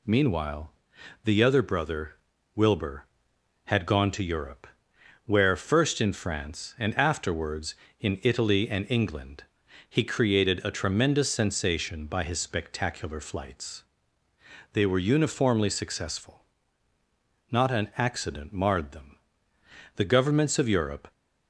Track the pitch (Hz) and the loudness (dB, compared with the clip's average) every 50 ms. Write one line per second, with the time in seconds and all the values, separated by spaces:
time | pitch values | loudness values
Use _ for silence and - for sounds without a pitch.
0 | _ 104 107 127 151 123 87 80 76 73 73 76 80 - _ _ _ _ _ - | _ 2 2 2 4 2 0 -2 -4 -6 -6 -8 -10 -14 _ _ _ _ _ -20
1 | - - - _ _ 107 104 101 117 131 135 135 104 - 98 85 80 78 80 76 | -20 -20 -20 _ _ 2 4 6 6 6 6 2 2 2 -2 -2 -2 -4 -6 -6
2 | 78 76 - _ _ _ _ _ _ _ _ 107 107 110 101 82 82 73 69 69 | -6 -10 -14 _ _ _ _ _ _ _ _ 2 4 4 4 2 -2 -8 -8 -12
3 | - _ _ _ _ _ _ _ _ _ _ _ _ - 104 101 87 - 104 101 | -18 _ _ _ _ _ _ _ _ _ _ _ _ 0 0 0 2 4 4 4
4 | 101 101 - - 98 85 82 78 71 67 73 _ - - _ _ _ _ _ _ | 4 2 0 -4 -4 -4 -4 -4 -6 -10 -14 _ -20 -20 _ _ _ _ _ _
5 | - - - _ _ - 101 104 98 95 92 85 - - 147 165 160 - - - | -20 -20 -20 _ _ 0 4 4 4 4 2 0 0 2 2 4 4 2 0 0
6 | 120 101 90 - - 92 80 73 71 73 82 - - - - - 113 101 110 131 | 0 -2 -2 -4 -6 -6 -6 -6 -8 -10 -12 -12 -14 -16 -8 -4 -4 -2 2 2
7 | 139 156 147 - - 98 85 80 80 76 76 78 76 - - _ - _ _ _ | 2 2 0 -2 -4 -4 -4 -2 -4 -4 -6 -6 -8 -10 -14 _ -20 _ _ _
8 | - 104 95 95 - 127 113 - 117 104 101 98 107 - 107 95 101 - 127 117 | -2 -2 -2 2 0 0 2 2 2 2 2 2 2 0 -2 -4 -2 0 0 0
9 | 110 90 76 71 65 67 71 - - _ _ _ _ _ - - - _ - 135 | 0 0 -2 -8 -12 -12 -18 -20 -20 _ _ _ _ _ -20 -20 -20 _ -2 -2
10 | 113 - - - 120 104 98 98 95 92 92 87 - 104 - - - 98 95 107 | -2 0 0 2 2 4 6 4 4 4 2 0 -2 -6 -6 -2 0 2 2 4
11 | 127 143 143 147 135 - - - 110 101 - - - 95 85 78 - - 85 78 | 4 4 2 2 0 0 0 0 0 0 0 0 0 0 0 0 -4 -8 -8 -10
12 | 76 76 92 92 85 80 87 - - - - 85 - - - - 98 87 - - | -8 -6 -4 -4 -4 -4 -4 -6 -6 -6 -6 -8 -8 -8 -6 -4 -4 -4 -4 -6
13 | - 82 76 78 - - - 82 69 65 69 _ - - - - _ _ _ _ | -10 -8 -8 -10 -10 -10 -10 -10 -10 -12 -16 _ -16 -16 -16 -18 _ _ _ _
14 | _ _ _ _ _ _ _ _ _ - - - - _ - 110 101 95 92 95 | _ _ _ _ _ _ _ _ _ -20 -20 -20 -20 _ 0 2 2 4 2 2
15 | 90 98 131 156 160 131 - - 139 127 120 110 107 98 - - - - - - | 2 2 2 2 2 0 0 2 2 4 4 4 2 0 -2 -4 -6 -6 -6 -8
16 | 90 80 - - - - - _ _ _ _ _ _ _ _ _ _ _ _ _ | -8 -8 -8 -12 -12 -18 -20 _ _ _ _ _ _ _ _ _ _ _ _ _
17 | _ _ _ _ _ _ _ _ _ _ 120 120 131 127 123 107 101 - - - | _ _ _ _ _ _ _ _ _ _ 0 2 2 2 2 -2 -2 -2 -2 -2
18 | 120 123 - - - 87 71 73 73 76 101 92 95 104 98 87 76 69 - - | -2 -2 -2 -4 -6 -6 -6 -8 -12 -8 -4 0 2 4 4 2 0 -4 -12 -18
19 | 69 69 - _ _ _ _ _ _ _ _ _ _ _ - - - - _ - | -20 -20 -20 _ _ _ _ _ _ _ _ _ _ _ -20 -20 -20 -18 _ -6
20 | 104 87 123 127 131 147 147 147 151 139 - - 139 113 101 87 78 69 71 71 | 0 2 4 2 4 4 2 2 2 2 0 -2 0 2 0 0 0 -2 -6 -10
21 | - - _ _ _ _ _ _ _ | -14 -20 _ _ _ _ _ _ _